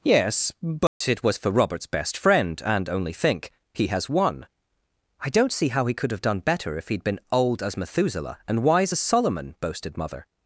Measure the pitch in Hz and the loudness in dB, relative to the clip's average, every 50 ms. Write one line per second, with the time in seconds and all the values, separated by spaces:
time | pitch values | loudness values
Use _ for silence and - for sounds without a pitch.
0 | _ 294 214 139 92 104 - - - - - _ - 165 160 151 - 151 _ _ | _ 6 4 4 4 2 0 -2 -4 -4 -6 _ -6 -6 -2 0 0 0 _ _
1 | - 131 120 - - 113 101 - - 104 95 120 110 85 87 82 - _ - 78 | -2 -2 0 2 2 0 0 2 -2 2 4 4 2 2 0 -8 -6 _ -4 -4
2 | 73 - - - - 190 202 160 101 85 80 - - - 110 101 92 85 87 95 | -4 -4 -8 0 2 4 4 4 2 0 -4 -4 -2 0 0 0 0 -2 -2 -2
3 | 90 82 87 - - 160 107 - - - _ _ _ _ _ - 110 82 101 92 | -2 -4 -4 0 0 0 0 0 -6 -14 _ _ _ _ _ -2 -2 0 0 -2
4 | - - 143 180 196 147 78 67 - _ _ _ _ _ _ _ _ _ _ _ | -2 0 0 0 0 0 -2 -4 -14 _ _ _ _ _ _ _ _ _ _ _
5 | _ _ _ _ - 143 - 214 254 262 - - 165 135 117 135 123 120 120 - | _ _ _ _ -8 0 2 2 2 2 0 0 -2 0 0 0 0 0 0 -2
6 | - 120 113 95 - 117 104 95 - - - - - 85 76 80 - - 110 92 | -2 -2 -2 -2 0 0 0 0 0 0 -2 0 -2 -4 -4 -6 -4 -4 -4 -2
7 | - 107 101 - _ _ - 127 127 123 120 - 98 104 95 95 - - - 170 | 0 -2 -2 -2 _ _ 2 2 2 2 0 0 -2 -4 -4 -4 -6 -2 0 0
8 | - 170 - 82 73 64 - - _ - 110 113 117 151 160 180 190 185 180 - | 0 0 -2 -4 -6 -6 -10 -10 _ -2 0 2 4 4 4 4 2 0 -2 -4
9 | - - - 240 247 180 101 80 69 69 80 _ - 82 76 - - 82 - 87 | 0 2 2 2 2 2 -2 -2 -6 -10 -8 _ -4 -4 -4 -6 -8 -8 -6 -6
10 | 80 78 67 64 - _ _ _ _ | -6 -6 -6 -12 -14 _ _ _ _